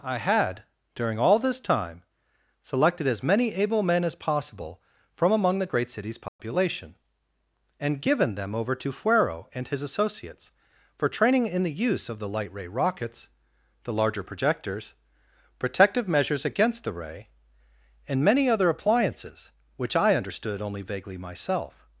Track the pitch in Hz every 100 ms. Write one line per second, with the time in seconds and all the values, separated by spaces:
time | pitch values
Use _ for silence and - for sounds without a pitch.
0 | 131 123 107 220 117 95 _ _ _ -
1 | 117 110 135 220 262 254 - 127 85 85
2 | _ _ _ _ _ _ - 131 160 170
3 | 139 107 135 214 240 175 202 220 185 175
4 | 175 160 - 147 - 98 80 85 _ _
5 | _ - 175 214 185 190 185 123 120 -
6 | 101 113 - _ 110 147 185 - 76 -
7 | _ _ _ _ _ _ _ _ 147 143
8 | 247 269 147 98 98 113 117 131 143 -
9 | 220 226 156 82 - 127 127 135 139 -
10 | 208 - 85 80 - _ _ _ _ _
11 | 147 - 233 254 226 180 180 147 240 160
12 | - 110 104 107 101 98 87 110 170 -
13 | 117 - - _ _ _ _ _ - 110
14 | 110 107 90 95 135 165 104 101 - _
15 | _ _ _ _ _ _ 127 - 202 247
16 | 196 151 143 143 - - 233 226 110 85
17 | 80 82 - _ _ _ _ _ _ _
18 | - 135 160 262 262 220 180 156 208 240
19 | 185 - 82 - - _ _ - 123 165
20 | 208 147 101 - 110 101 104 101 95 101
21 | 98 92 90 85 - 185 76 _ _ _